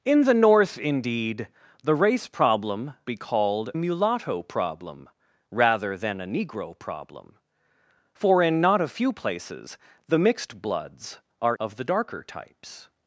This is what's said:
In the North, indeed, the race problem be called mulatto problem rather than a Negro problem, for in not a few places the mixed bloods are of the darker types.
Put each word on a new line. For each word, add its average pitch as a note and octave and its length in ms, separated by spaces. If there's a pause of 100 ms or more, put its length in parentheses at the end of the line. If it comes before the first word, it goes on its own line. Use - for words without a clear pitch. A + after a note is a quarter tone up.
In D4 200
the B3+ 100
North, G#3+ 460
indeed, A#2 680 (360)
the D#3 100
race G#3 340
problem A2 680 (140)
be A#2+ 100
called G#2+ 580
mulatto F3 680
problem D#2+ 680 (400)
rather G#2 480
than G2+ 200
a F#2 80
Negro G#2+ 520
problem, D2 580 (760)
for F#3+ 280
in E3 200
not F#3+ 180
a D#3+ 80
few B3 240
places F2 640 (320)
the D#3+ 100
mixed F#3 440
bloods D#2+ 560 (240)
are A#2 160
of G#2 180
the B2 80
darker E3+ 420
types. - 640 (180)